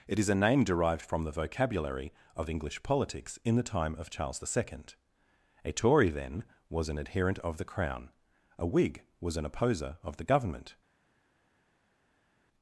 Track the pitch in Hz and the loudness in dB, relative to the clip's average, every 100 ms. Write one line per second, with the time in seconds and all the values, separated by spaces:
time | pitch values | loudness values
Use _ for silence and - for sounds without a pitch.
0 | - 101 101 98 104 139 101 85 82 80 | 0 2 4 6 6 6 4 4 4 2
1 | - 82 80 78 78 - 127 98 73 65 | -2 -2 -2 -2 -4 0 0 0 -2 -4
2 | 71 - _ - 80 80 76 - - 139 | -8 -14 _ -8 -4 -4 -4 -8 -2 0
3 | 110 78 - - 117 117 120 95 78 76 | 0 -6 -12 -6 2 2 2 -2 -2 -4
4 | - - 69 - - 123 - 73 - - | -8 -4 -4 -4 -4 -2 -4 -10 -16 -20
5 | _ _ _ _ _ _ 73 - 113 151 | _ _ _ _ _ _ -6 2 4 6
6 | 95 73 67 78 - _ _ 80 78 73 | 6 2 -6 -8 -10 _ _ -4 -2 -4
7 | 71 95 92 95 85 80 92 - 78 64 | -2 0 2 0 -4 -6 -6 -2 -2 -4
8 | 64 _ _ _ _ - 87 160 117 71 | -10 _ _ _ _ -4 0 2 2 -2
9 | _ _ 85 80 73 - 123 95 69 73 | _ _ -4 -2 -4 0 0 0 -4 -8
10 | 85 73 80 139 113 69 - - _ _ | -10 -8 0 2 2 -6 -12 -20 _ _
11 | _ _ _ _ _ _ _ _ _ _ | _ _ _ _ _ _ _ _ _ _
12 | _ _ _ _ _ _ | _ _ _ _ _ _